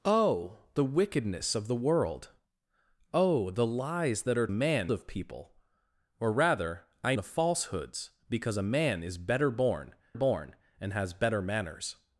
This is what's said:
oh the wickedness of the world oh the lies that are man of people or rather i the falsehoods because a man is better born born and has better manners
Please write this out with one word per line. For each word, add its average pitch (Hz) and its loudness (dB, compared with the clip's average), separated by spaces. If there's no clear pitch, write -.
oh 156 2
the 143 4
wickedness 135 0
of 107 -2
the 123 0
world 120 0
oh 156 4
the 117 2
lies 131 0
that 123 2
are 117 2
man 117 2
of 98 -2
people - -10
or 110 2
rather 107 2
i 127 2
the 101 -2
falsehoods 160 -2
because 117 -2
a 101 0
man 110 0
is 87 -6
better 120 0
born 107 -2
born 110 -2
and 95 -4
has 98 -2
better 110 0
manners 95 -6